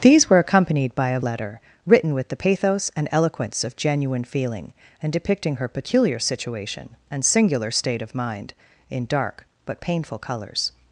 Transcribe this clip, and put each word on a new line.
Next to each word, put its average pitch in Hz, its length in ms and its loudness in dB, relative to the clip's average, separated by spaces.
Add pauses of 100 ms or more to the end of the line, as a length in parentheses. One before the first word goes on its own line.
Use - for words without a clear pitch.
These 294 300 8
were 185 80 8
accompanied 160 560 2
by 131 140 0
a 127 140 0
letter, 113 400 -6 (240)
written 165 260 4
with 131 160 -2
the 139 80 -6
pathos 196 580 0
and 151 160 -2
eloquence 156 540 -2
of 123 120 -8
genuine 139 480 -2
feeling, 117 500 -6 (280)
and 156 80 -2
depicting 170 460 -2
her 123 120 -6
peculiar 165 500 0
situation 117 800 -8 (140)
and 139 140 -4
singular 143 460 2
state 117 320 -2
of 110 120 -12
mind 120 380 -8 (380)
in 123 160 -4
dark 135 400 -4 (180)
but - 160 -8
painful 160 380 -4
colors. - 540 -8 (180)